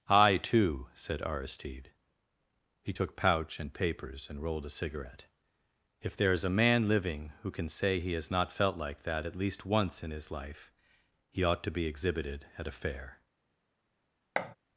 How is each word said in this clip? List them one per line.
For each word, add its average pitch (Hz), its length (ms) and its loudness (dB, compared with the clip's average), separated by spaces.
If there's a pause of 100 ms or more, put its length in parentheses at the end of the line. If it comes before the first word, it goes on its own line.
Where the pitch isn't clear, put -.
"I, 101 300 8
too," 85 560 4
said - 280 -6
Aristide. 67 680 -6 (880)
He 101 120 -4
took 92 260 -2
pouch 82 420 2
and 73 140 -6
papers - 580 -4
and 71 120 -8
rolled 78 220 -4
a 76 60 -8
cigarette. 73 540 -8 (760)
"If - 160 -6
there 95 160 4
is 90 120 2
a 92 40 0
man 117 380 4
living 85 460 0 (100)
who 123 80 -4
can - 180 -6
say 95 300 2
he 87 140 -2
has 82 180 -4
not 90 220 0
felt 98 240 0
like 76 260 -6
that 80 240 -2
at 85 100 -8
least 95 300 -2
once 98 360 0
in 80 80 -6
his 76 200 -8
life 71 420 -10 (560)
he 92 160 -2
ought 85 200 2
to - 60 -2
be 82 160 -2
exhibited 76 600 -4 (100)
at 73 100 -6
a - 60 -6
fair." - 480 -8 (1600)